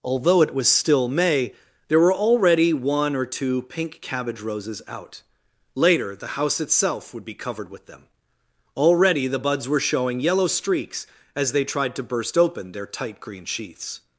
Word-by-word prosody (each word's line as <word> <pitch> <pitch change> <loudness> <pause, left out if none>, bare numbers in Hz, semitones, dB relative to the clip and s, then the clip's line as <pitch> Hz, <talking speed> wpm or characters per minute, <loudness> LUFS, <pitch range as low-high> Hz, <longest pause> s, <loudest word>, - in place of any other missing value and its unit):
Although 130 +8 +3
it 155 - +2
was 130 -4 +4
still 140 -5 +4
May, 145 -2 +1 0.3
there 160 +1 +4
were 180 +3 +5
already 185 -7 +4
one 145 0 -1
or 130 0 -1
two 130 0 -3
pink 165 +3 -8
cabbage 120 -3 -6
roses 105 -1 -7
out; - - -13 0.5
later, 160 - +3
the 120 - -8
house 150 +2 0
itself 155 - +1
would - - -12
be - - -10
covered - - -9
with - - -17
them; - - -21 0.7
already 170 -2 +4
the 135 0 -3
buds 140 -1 -2
were 145 -1 +1
showing 125 0 -1
yellow 180 +3 +2
streaks - - -2 0.3
as 140 -3 0
they 140 -1 +1
tried 125 -3 -3
to 135 - -5
burst 120 +4 -4
open 170 - +1
their 100 0 -8
tight 105 - -8
green 100 -5 -13
sheaths. 100 -2 -7
140 Hz, 175 wpm, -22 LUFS, 125-165 Hz, 0.7 s, were